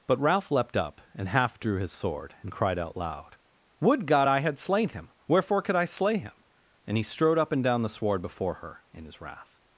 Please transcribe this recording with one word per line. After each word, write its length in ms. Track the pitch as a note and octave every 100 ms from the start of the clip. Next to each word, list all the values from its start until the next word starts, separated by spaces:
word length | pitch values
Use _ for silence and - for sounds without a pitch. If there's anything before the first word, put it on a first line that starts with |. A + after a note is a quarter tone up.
| -
But 120 | B2+
Ralph 320 | C#3+ F#3+ -
leapt 240 | C#3 A#2+
up, 260 | G#2 D2+ - -
and 120 | - F#2+
half 320 | B2+ B2 -
drew 180 | A2+ F#2+
his 140 | F#2
sword, 440 | - G2 D2 C#2+ -
and 100 | G2
cried 280 | - G2 F2
out 180 | E2 F#2
loud: 400 | E2 D2 - - _ _ _ _
"Would 280 | F3 C#4+ D3
God 220 | D3 C#3
I 140 | C3+
had 180 | D#3 C#3+
slain 300 | - G3 A3+
him! 220 | F#2 D#2+ _ -
Wherefore 360 | F3 F#3 G3+
could 140 | G3 F3+
I 80 |
slay 320 | F3 - G3 A3
him?" 280 | G#2 _ _ _ _ _ -
And 100 | A2
he 60 |
strode 360 | G#2+ - D#3+ D#3+
up 140 | D#3
and 100 | C#3+
down 200 | B2+ A#2+
the 60 | A2+
sward 340 | - G#2+ F#2+
before 320 | F2+ - F#2
her 300 | D#2+ E2 - _
in 120 | E2
his 160 | D#2 -
wrath. 380 | D#3 - - _ _